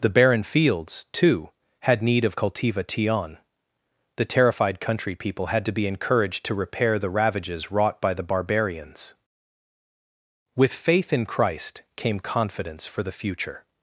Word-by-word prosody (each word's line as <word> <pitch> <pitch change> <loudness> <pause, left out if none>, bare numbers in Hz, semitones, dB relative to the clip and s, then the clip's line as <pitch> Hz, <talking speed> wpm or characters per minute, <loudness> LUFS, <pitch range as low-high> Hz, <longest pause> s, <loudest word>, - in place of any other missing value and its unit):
The 115 - +4
barren 125 +1 +7
fields, 105 - +1
too, - - +3 0.3
had 125 -4 +3
need 120 0 +3
of 105 - -1
cultiva 105 0 -2
tion; 110 -7 -1 0.8
the - - 0
terrified 110 -6 +3
country 110 -5 -3
people 100 -4 -5
had 110 0 0
to 110 - -2
be 105 0 -1
encouraged 100 0 0
to 110 - -1
repair 105 +2 0
the 100 - -2
ravages 100 -5 -1
wrought 105 +2 +1
by 95 - +1
the 95 +1 -6
barbarians. 95 0 -2 1.4
With 130 0 +4
faith 170 0 +2
in 120 -6 +2
Christ - - -2
came 105 -5 -2
confidence 95 -8 -3
for - - -5
the - - -6
future. 95 -4 -6
105 Hz, 150 wpm, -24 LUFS, 95-115 Hz, 1.4 s, barren